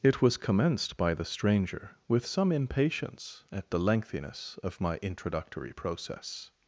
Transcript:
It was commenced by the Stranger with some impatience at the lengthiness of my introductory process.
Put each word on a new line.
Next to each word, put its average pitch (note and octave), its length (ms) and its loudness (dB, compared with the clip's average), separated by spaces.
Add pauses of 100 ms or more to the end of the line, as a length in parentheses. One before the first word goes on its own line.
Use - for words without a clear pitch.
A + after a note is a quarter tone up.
It C3+ 160 6
was B2 160 6
commenced A2+ 600 2
by E2+ 160 2
the D#2+ 100 -2
Stranger - 680 0 (160)
with A#2+ 180 2
some F#3+ 260 2
impatience - 1000 -2
at - 180 -6
the F2+ 80 0
lengthiness F2+ 840 0
of - 180 -4
my E2+ 220 0
introductory D#2+ 720 -6
process. - 840 -8 (160)